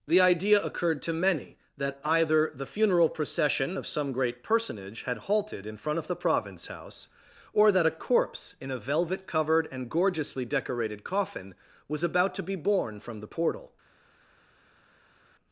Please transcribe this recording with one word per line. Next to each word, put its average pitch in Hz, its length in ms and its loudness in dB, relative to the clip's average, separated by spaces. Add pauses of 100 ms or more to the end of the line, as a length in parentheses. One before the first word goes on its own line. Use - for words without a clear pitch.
The 175 140 6
idea 185 400 4
occurred 165 440 0
to 165 100 -2
many 165 440 -2 (180)
that 139 280 -4
either 156 500 4
the 131 120 -6
funeral 185 440 4
procession 151 680 0
of 185 120 -4
some 143 240 -2
great 123 320 -2
personage 113 600 -2
had 123 140 -2
halted 117 480 -2
in 107 120 -6
front 156 220 -2
of - 80 -8
the 175 80 -2
province 104 520 -2
house, 87 400 -10 (460)
or 214 180 6
that 175 140 4
a 214 60 4
corpse - 680 0
in 135 120 -6
a 127 60 -2
velvet 151 480 -2
covered 160 460 2
and 127 180 -6
gorgeously 160 560 0
decorated 120 580 -2
coffin 107 520 -4 (320)
was 147 160 0
about 185 320 2
to 185 80 -4
be 190 120 -2
borne 151 440 0
from 107 220 -8
the 107 60 -8
portal. 127 460 -2 (1800)